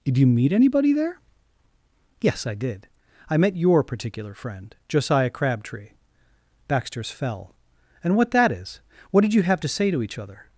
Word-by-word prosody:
"Did 135 Hz, -3 st, -1 dB
you 135 Hz, -, +6 dB
meet 125 Hz, +1 st, +4 dB
anybody 275 Hz, +6 st, +4 dB
there?" 320 Hz, +5 st, -2 dB, 1.0 s
"Yes, -, -, -1 dB
I 115 Hz, -, -5 dB
did. 110 Hz, -3 st, -7 dB, 0.4 s
I 155 Hz, -, +1 dB
met 190 Hz, +4 st, +3 dB
your 170 Hz, -3 st, +4 dB
particular 110 Hz, -4 st, -10 dB
friend, 105 Hz, -2 st, -13 dB
Josiah 140 Hz, -3 st, +1 dB
Crabtree." 115 Hz, -5 st, -5 dB, 0.8 s
Baxter's 115 Hz, -2 st, -4 dB
fell. 110 Hz, -9 st, -8 dB, 0.5 s
"And 180 Hz, +4 st, +1 dB
what 240 Hz, 0 st, +3 dB
that 245 Hz, -1 st, +5 dB
is 90 Hz, -1 st, -10 dB, 0.3 s
what 200 Hz, -, +6 dB
did 210 Hz, +1 st, +2 dB
you 215 Hz, -3 st, +5 dB
have 185 Hz, +1 st, +1 dB
to 155 Hz, -, -4 dB
say 200 Hz, +8 st, 0 dB
to 140 Hz, -9 st, -2 dB
each 110 Hz, +2 st, -9 dB
other?" 100 Hz, -2 st, -15 dB
135 Hz, 170 wpm, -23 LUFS, -, 1.0 s, you